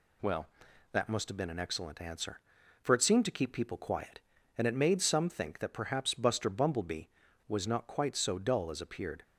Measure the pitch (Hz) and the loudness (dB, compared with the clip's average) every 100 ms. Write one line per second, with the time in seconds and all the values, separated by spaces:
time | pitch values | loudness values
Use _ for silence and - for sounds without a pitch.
0 | _ _ 104 82 76 _ - - _ 107 | _ _ -2 -2 -4 _ -20 -20 _ -2
1 | 98 107 - 98 90 82 87 - 85 76 | 0 -2 -2 -4 -4 -4 -4 -4 -6 -8
2 | 85 82 - - _ _ - _ - 123 | -10 -8 -8 -10 _ _ -20 _ 4 6
3 | - 233 113 - 95 - 117 90 - 87 | 8 6 4 -2 -2 0 -4 -4 -4 -4
4 | - - _ _ _ - 117 127 151 190 | -4 -16 _ _ _ -2 0 4 2 4
5 | - 156 170 - 78 - - - 107 131 | 2 2 0 -4 -8 -6 -8 -6 -4 -2
6 | - - 120 117 110 98 151 127 85 80 | -2 2 2 2 -2 2 2 2 -4 -8
7 | 82 _ _ _ - 104 98 117 - - | -10 _ _ _ -4 -4 0 -2 -2 -2
8 | 143 - - 92 101 123 82 78 85 - | 0 0 -2 0 0 0 0 -6 -8 -6
9 | 90 78 - | -6 -6 -14